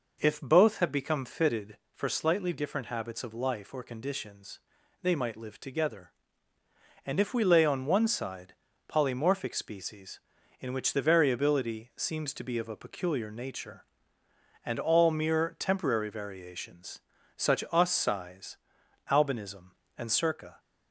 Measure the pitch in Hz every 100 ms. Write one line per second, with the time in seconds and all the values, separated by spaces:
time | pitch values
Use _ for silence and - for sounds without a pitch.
0 | _ _ 151 147 127 160 214 - 165 139
1 | - 151 123 - 160 113 101 - _ -
2 | 131 - 156 196 180 143 147 143 117 117
3 | 113 113 117 113 131 113 98 131 - 113
4 | 131 135 107 101 98 - _ _ _ _
5 | 180 160 123 110 110 - 139 135 156 104
6 | 90 _ _ _ _ _ _ _ _ -
7 | - 147 202 247 202 170 156 135 131 196
8 | 226 - 101 92 92 _ _ _ - 156
9 | 139 127 160 190 123 - - 101 - 104
10 | 95 - _ _ _ _ 127 127 - 139
11 | 131 165 143 123 147 143 117 110 117 -
12 | - 156 151 - 123 117 110 107 - -
13 | 175 139 107 107 131 - 110 101 _ _
14 | _ _ _ _ _ _ - 117 143 165
15 | 165 156 156 160 160 - - 196 143 113
16 | 107 104 104 95 90 87 - - - -
17 | _ _ _ - - 131 - 165 175 -
18 | - 101 90 92 - - _ _ _ _
19 | - 143 139 120 101 95 92 _ _ -
20 | 117 - 165 151 90 - _ _ _